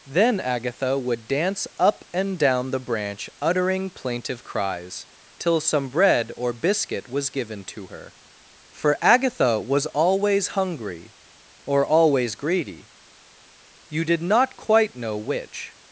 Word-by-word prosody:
Then 200 - +3
Agatha 125 0 -2
would 120 -4 -3
dance 170 +9 -1
up 210 - +2
and 190 0 -2
down 130 -3 +2
the 130 - -1
branch 105 -5 -5
uttering 185 +2 0
plaintive 125 -3 -6
cries, 90 -2 -5 0.3
till 165 -1 +1
some 150 -4 +1
bread 155 -5 +3
or 120 -1 -2
biscuit 180 - -1
was 140 +2 -2
given 110 -7 -6
to 95 0 -11
her. - - -16 0.6
For 150 -1 +1
Agatha 235 - +4
was 140 +2 0
always 195 +5 +2
hungry, 125 - -5 0.5
or 140 0 +2
always 145 -8 +4
greedy; 165 +7 -3 1.0
you 160 +2 -3
did 170 0 +1
not 220 +9 +3
quite 220 0 +3
know 115 -4 -5
which. 105 - -6
140 Hz, 130 wpm, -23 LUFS, 120-185 Hz, 1.0 s, Agatha